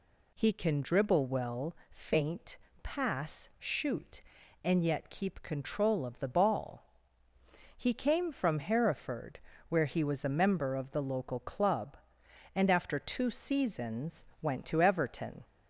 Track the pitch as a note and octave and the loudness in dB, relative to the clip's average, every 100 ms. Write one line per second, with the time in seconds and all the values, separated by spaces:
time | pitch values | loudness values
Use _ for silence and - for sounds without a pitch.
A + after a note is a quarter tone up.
0 | _ _ _ - A3 - E3+ C#3+ C3 F3+ | _ _ _ 2 2 2 0 0 2 2
1 | G#3 E3 C3 B2+ A#2+ A#2+ D3+ - - - | 4 2 2 -2 -2 -4 -6 -8 -20 -18
2 | - D#3+ D3 E3+ - - - - - - | 0 0 0 -4 -10 -18 -20 -14 -10 -4
3 | B3+ C3+ D#3 - - _ - - D4 A3 | -2 -2 -6 -12 -18 _ -6 -2 -2 -2
4 | - - - - - _ - F3+ E3 D#3 | -6 -20 -20 -20 -20 _ 2 4 4 0
5 | - - F#3+ - - D3 C3+ - G#3+ G#3 | -4 -6 -6 -6 -6 -6 -4 0 2 2
6 | B2 A#2+ C3 E3+ G#3 G#3 - - _ _ | -2 -4 0 4 4 2 -4 -14 _ _
7 | _ _ _ _ - - - - B3 A#3 | _ _ _ _ -20 -20 -20 -4 -2 0
8 | C#4+ D#4+ F4+ - F3 D#3 D3 A3+ A3+ C#3 | 2 2 0 0 0 0 0 2 2 0
9 | - A#2 G#2 - - - - E3 D3+ E3 | -4 -8 -8 -16 -20 -20 0 2 2 0
10 | D3 C#3+ C#3 C#3+ G3 F#3 C3+ C3+ C3 D3+ | 0 0 0 2 2 2 0 -2 -2 -4
11 | C3+ C3 - B2 - - G3+ C3+ G#2 - | -2 -4 -4 -6 -8 0 2 2 -4 -14
12 | _ _ _ - - F#3+ F#3+ F3+ - D3 | _ _ _ -20 -8 0 4 4 2 -4
13 | - - B3 - - C#4 B3+ F#3 A#2 A2+ | -4 -2 -2 -4 -2 0 0 -2 -6 -4
14 | D#3 - - - D3+ C3 - D#3+ F3 F3+ | -6 -10 -20 -6 -4 -4 -2 4 4 4
15 | C3 - A2+ - - _ | -4 -4 -10 -10 -20 _